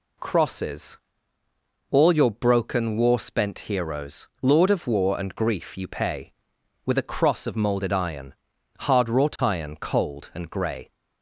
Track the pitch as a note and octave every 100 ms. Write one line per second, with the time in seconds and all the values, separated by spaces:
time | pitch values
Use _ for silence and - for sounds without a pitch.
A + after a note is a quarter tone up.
0 | _ _ - F3 D3+ - E2 D2 - -
1 | _ _ _ _ _ _ _ _ _ C3+
2 | E3 D#3 B2+ G2+ B2 A#2+ A2+ B2 A2+ G#2+
3 | A#2+ A#2+ - - G#2 F#2+ - F#2+ E2 D2
4 | D2 - - _ C3 D3+ F#3 F#3+ - G#2+
5 | F#2 - G2 - A2+ G2 - - F#2 -
6 | G#2 D2 C#2 _ _ _ _ _ - B2+
7 | - - D#3 B2 A#2+ G#2 G#2 G2 F#2 F#2+
8 | F2 D2 C2+ - _ _ _ _ - B2+
9 | A2+ A#2+ D3 - A#2+ F2+ D2+ D2+ - B2
10 | E2 C#2+ - F2+ E2+ G2 F2 C2+ - _
11 | _ _